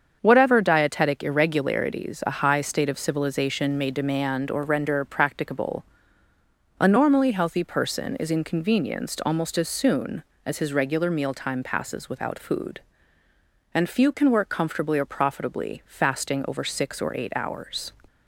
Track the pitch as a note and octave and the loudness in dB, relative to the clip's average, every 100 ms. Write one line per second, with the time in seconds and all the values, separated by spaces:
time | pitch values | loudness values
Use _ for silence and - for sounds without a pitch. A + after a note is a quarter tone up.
0 | _ _ G3+ B3 C4 A#3+ F3+ D#3+ D3 - | _ _ 8 8 8 6 6 4 2 2
1 | D3 C#3+ - C#3+ E3 D3+ C3+ A2+ - - | 0 2 0 2 2 2 0 -2 -2 -4
2 | - - - - C#3 C#3+ C#3+ - C#3+ C3+ | -8 -6 -6 0 2 2 0 -2 -2 -2
3 | - D3 C#3+ C3+ C3+ - C#3+ C#3+ C3+ C#3 | -2 -2 -2 -2 -4 -2 -2 0 -2 -2
4 | C#3 C#3 C#3 C3 C#3 C#3+ D3 D3 D3 C#3+ | -2 -2 -2 -2 -2 -4 0 0 0 -2
5 | C#3 - D3 - D3 C3 - - - _ | -2 0 0 0 -8 -4 -4 -6 -12 _
6 | _ _ _ _ _ _ _ _ F#3+ G#3 | _ _ _ _ _ _ _ _ 4 6
7 | D4 C#4 C4 F#3+ E3+ F3 E3+ - C3 - | 4 4 2 0 -2 -2 -4 -2 -2 -4
8 | - - D#3 D#3+ D#3 E3 E3 A3 B2+ - | -6 -6 -2 -2 0 -2 0 0 0 -6
9 | - - - D#3+ E3 - E3 - C4 C#3+ | -8 -4 -2 -2 -2 -2 -4 0 2 2
10 | - E3 _ _ - - D3+ C#3+ C3+ D#3 | -2 -8 _ _ -8 -4 -2 0 0 0
11 | F3 D#3+ C#3 C3 C3+ C3 B2+ - - - | 0 0 -2 -4 -4 -4 -4 -4 -4 -10
12 | - C3 - - - - - - _ _ | -10 -6 -6 -8 -4 -4 -4 -12 _ _
13 | _ _ _ _ _ _ _ D#3+ F3 - | _ _ _ _ _ _ _ -2 0 2
14 | C#4 - C#4+ A3+ G3 - D#3+ - D#3 D3+ | 2 4 4 4 0 -2 -2 -2 0 0
15 | C#3 - C#3 - B2+ - G#1+ - _ - | -2 0 -2 0 -8 -6 -8 -8 _ 0
16 | C#3+ B2+ - C#3 - C3+ C#3 - C#3 - | 0 0 -4 -4 -2 -6 -6 -4 -4 -2
17 | D#2+ - A#2+ - - - - - - - | -4 -4 -4 -4 -4 -8 -8 -10 -10 -16
18 | _ _ | _ _